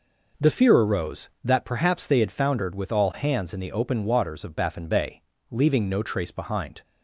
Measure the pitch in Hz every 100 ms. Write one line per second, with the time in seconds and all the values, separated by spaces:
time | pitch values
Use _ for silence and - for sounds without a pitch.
0 | _ _ _ _ 151 - 254 151 107 98
1 | 78 71 - _ 120 127 - 117 175 180
2 | - 131 107 - 143 127 95 95 95 107
3 | 101 - 147 127 87 95 92 107 120 120
4 | 101 120 85 78 90 80 85 - 82 104
5 | 73 - _ _ _ 117 147 135 101 95
6 | 107 - 87 - 90 104 73 - _ _